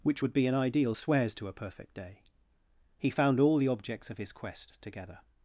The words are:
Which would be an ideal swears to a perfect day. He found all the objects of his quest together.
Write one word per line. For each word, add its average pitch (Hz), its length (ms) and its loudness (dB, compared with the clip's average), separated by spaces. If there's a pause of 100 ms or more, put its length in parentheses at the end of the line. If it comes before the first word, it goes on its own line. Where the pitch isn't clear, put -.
Which 147 220 2
would 135 120 0
be 131 120 4
an 127 80 2
ideal 131 400 2
swears 123 440 0
to 101 120 -8
a 95 60 -10
perfect - 400 -14
day. 98 280 -14 (760)
He 139 120 0
found 139 300 2
all 151 160 6
the 135 120 4
objects 117 420 -4
of 113 80 -10
his 101 140 -8
quest - 500 -14
together. 95 380 -14 (240)